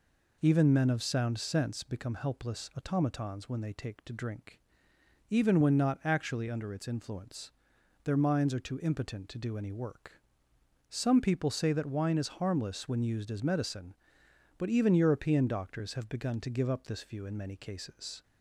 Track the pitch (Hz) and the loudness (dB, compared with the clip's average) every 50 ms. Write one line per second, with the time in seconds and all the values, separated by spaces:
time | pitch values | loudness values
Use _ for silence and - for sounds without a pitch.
0 | _ _ _ _ _ _ _ _ - 156 156 165 156 143 135 135 131 127 123 117 | _ _ _ _ _ _ _ _ 4 4 6 6 6 6 6 6 4 4 2 0
1 | - - - 131 120 117 117 110 - - - 110 - 113 113 - - - 127 - | -2 -2 0 0 0 0 -2 -4 -4 -2 0 0 0 0 -6 -10 -8 -8 -8 -6
2 | - 123 113 95 - 143 127 _ - 120 110 - - - _ 131 _ - 190 190 | -6 -6 -6 -4 -4 -4 -4 _ -6 -8 -6 -8 -10 -12 _ -12 _ -2 0 0
3 | 156 123 - - 113 104 98 98 98 - 127 117 107 107 101 - - 117 107 - | 0 0 -2 -4 -8 -8 -8 -10 -8 -6 -6 -4 -4 -6 -8 -8 -10 -10 -10 -10
4 | _ - 120 110 123 117 107 - _ - - _ _ _ _ _ _ _ _ _ | _ -14 -10 -8 -8 -8 -8 -10 _ -20 -20 _ _ _ _ _ _ _ _ _
5 | _ _ _ _ _ _ 208 233 226 214 190 165 147 143 143 139 139 135 135 - | _ _ _ _ _ _ 0 2 4 6 6 6 8 6 6 6 4 2 0 -2
6 | - 156 160 151 - - 135 117 113 113 120 113 110 104 101 98 - 127 120 113 | 0 0 0 0 0 -4 -4 -4 -4 -4 -4 -4 -6 -6 -8 -8 -6 -6 -6 -6
7 | - - 107 90 98 120 - - - - _ _ _ _ _ _ _ _ _ _ | -6 -8 -10 -10 -10 -12 -14 -16 -16 -16 _ _ _ _ _ _ _ _ _ _
8 | _ 147 143 139 147 147 147 143 143 143 127 123 - - 131 - 170 165 151 - | _ 0 2 4 4 4 4 4 2 2 0 -2 -4 -6 -8 -4 -2 -2 -2 -2
9 | - - - 98 95 - - 120 113 117 110 107 104 101 98 113 123 107 - - | -4 -6 -6 -10 -10 -10 -10 -8 -6 -4 -4 -4 -6 -6 -6 -8 -8 -10 -10 -14
10 | _ - - _ _ _ _ _ _ _ _ _ _ _ _ _ _ _ - - | _ -20 -20 _ _ _ _ _ _ _ _ _ _ _ _ _ _ _ -8 -2
11 | - 240 254 254 247 196 180 - - 143 - - - 156 151 151 151 143 135 147 | 2 4 4 6 6 4 0 2 0 -2 0 2 0 2 2 0 -2 -2 -2 0
12 | 156 165 160 156 135 - - - 175 190 185 147 110 101 95 - - - 127 117 | 0 2 2 0 0 -2 -4 -4 -2 0 2 0 0 -2 -6 -8 -6 -4 -2 0
13 | 120 117 113 110 104 107 113 101 117 156 185 165 123 - - 104 87 90 95 _ | 0 0 -2 -4 -4 -6 -6 -2 0 0 0 0 -2 -4 -8 -10 -12 -14 -18 _
14 | _ _ _ _ _ _ _ _ _ _ _ _ 180 196 226 240 233 214 180 170 | _ _ _ _ _ _ _ _ _ _ _ _ -4 0 2 4 6 6 6 8
15 | 165 160 147 - - 156 151 143 131 113 117 98 95 - - 117 107 98 - 131 | 8 6 4 4 4 4 4 6 4 4 2 -2 -4 -6 -8 -8 -8 -6 -6 -8
16 | 113 107 - 117 - 127 117 113 - 131 120 123 131 123 131 127 _ - 110 - | -6 -6 -8 -6 -4 -4 -4 -4 -6 -4 -2 -2 0 0 -2 -4 _ -8 -8 -8
17 | - _ - 104 98 98 104 104 98 95 98 - - - 101 90 - - _ _ | -8 _ -10 -10 -8 -6 -6 -6 -6 -8 -10 -10 -12 -12 -10 -10 -12 -14 _ _
18 | - - - - _ _ _ _ | -14 -12 -12 -14 _ _ _ _